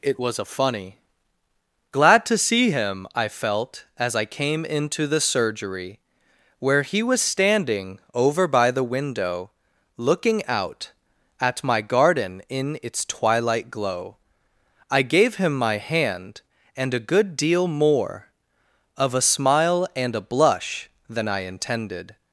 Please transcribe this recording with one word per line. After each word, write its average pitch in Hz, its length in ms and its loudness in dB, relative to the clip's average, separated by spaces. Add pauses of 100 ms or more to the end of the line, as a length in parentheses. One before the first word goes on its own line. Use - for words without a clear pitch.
It 139 180 -2
was 123 220 -2
a 104 60 -4
funny 107 520 -2 (920)
glad 165 360 6
to 233 100 2
see 233 340 2
him 98 440 -2
I 117 120 0
felt 107 580 -4 (120)
as 123 180 -4
I 110 100 0
came 151 400 -4
into 147 440 -4
the 156 100 0
surgery 104 800 -4 (640)
where 139 220 2
he 202 200 -2
was 247 180 2
standing 123 800 0 (160)
over 147 320 4
by 127 240 4
the 131 140 0
window 113 680 -4 (460)
looking 190 500 0
out 101 460 -6 (480)
at 127 240 -2
my 120 160 2
garden 123 680 2
in 135 320 -4
its - 240 -8
twilight 117 680 0
glow. 95 460 -8 (720)
I 139 140 2
gave 190 320 4
him 160 220 0
my 113 220 0
hand 101 640 -4 (340)
and 131 180 -2
a 120 60 -2
good 180 340 0
deal 170 320 0
more 147 600 0 (680)
of 135 180 0
a 127 60 2
smile 160 680 2 (100)
and 127 180 -2
a 107 60 -2
blush 123 680 0 (200)
than 110 180 -4
I 98 140 -2
intended. 92 720 -6 (180)